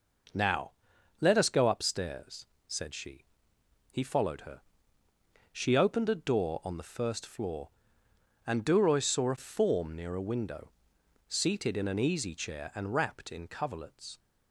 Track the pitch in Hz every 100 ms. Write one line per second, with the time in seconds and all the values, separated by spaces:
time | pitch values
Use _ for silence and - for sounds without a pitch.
0 | _ _ - 95 101 82 67 _ _ _
1 | _ _ 160 220 - 151 120 104 - -
2 | 85 65 - - - _ _ - 80 -
3 | - 67 _ _ _ _ _ _ _ -
4 | 127 143 95 71 - 69 _ _ _ _
5 | _ _ _ _ _ - - 127 190 233
6 | 220 196 - 117 85 80 92 85 - -
7 | 117 110 - - 98 78 69 _ _ _
8 | _ _ _ _ - 117 110 185 190 143
9 | - - 127 131 - - 214 101 80 80
10 | 87 92 98 120 98 76 - _ _ _
11 | _ _ _ - 165 202 120 101 98 98
12 | 135 180 107 98 - 76 73 107 98 127
13 | 151 - - 85 85 - 147 85 76 _
14 | - - _ _ _